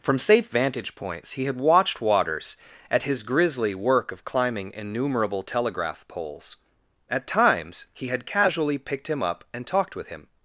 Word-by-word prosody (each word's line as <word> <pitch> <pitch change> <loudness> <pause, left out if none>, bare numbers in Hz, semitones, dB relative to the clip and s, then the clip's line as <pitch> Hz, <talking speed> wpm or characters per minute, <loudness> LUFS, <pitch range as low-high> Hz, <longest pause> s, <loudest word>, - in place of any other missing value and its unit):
From 135 -1 +2
safe 215 - +6
vantage 125 +2 -1
points - - -8
he 130 - -3
had 135 -2 -3
watched 165 +5 +5
Waters 105 -2 +1 0.3
at - - +2
his 140 -2 -2
grisly 125 - +1
work 125 +6 +2
of - - -15
climbing 120 -7 -1
innumerable 110 -1 -2
telegraph 120 +1 -3
poles. 75 -2 -9 0.5
At - - -2
times - - +3
he 130 - -9
had 125 0 -3
casually 165 -8 +2
picked 140 +3 -7
him 145 -3 -2
up 85 - -3
and 120 0 -9
talked 195 +1 0
with 445 - -9
him. - - -14
130 Hz, 165 wpm, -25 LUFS, 115-150 Hz, 0.5 s, safe